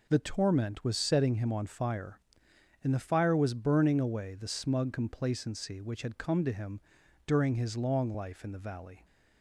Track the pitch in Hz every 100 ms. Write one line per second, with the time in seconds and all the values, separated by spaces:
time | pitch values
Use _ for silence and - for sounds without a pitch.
0 | _ 151 - - 196 160 107 107 127 110
1 | - 147 135 113 117 107 104 - 120 110
2 | 95 - _ _ _ _ _ _ 135 131
3 | - 160 170 165 139 120 127 151 151 143
4 | 127 113 98 95 110 - 135 131 127 123
5 | 113 - 127 120 117 104 - 95 104 117
6 | 120 - - 170 143 101 101 101 _ _
7 | _ _ - 147 139 120 117 113 123 135
8 | 123 107 95 90 104 98 104 90 90 92
9 | _ _ _ _